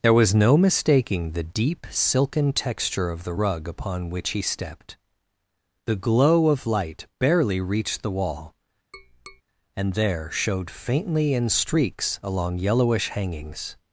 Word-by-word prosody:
There 115 -1 +6
was 115 -4 +6
no 110 +7 +6
mistaking 130 - +3
the 85 0 -4
deep, 110 - -3
silken 140 +2 +2
texture 105 -9 -1
of 85 +1 -9
the 90 -1 -6
rug 95 -5 -2
upon 90 0 -6
which 90 -1 -4
he 105 -2 -3
stepped; - - -6 0.9
the 110 - 0
glow 145 - +4
of 130 -5 -1
light 95 -8 -3
barely 130 - +2
reached 100 +4 -3
the 100 -3 -4
wall, 80 -4 -5 1.2
and 100 0 -2
there 90 -6 -2
showed 95 -5 -2
faintly 155 - -1
in 120 -2 0
streaks - - +1
along 90 -2 -4
yellowish 115 +2 +1
hangings. 80 -6 -7
105 Hz, 140 wpm, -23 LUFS, 90-130 Hz, 1.2 s, There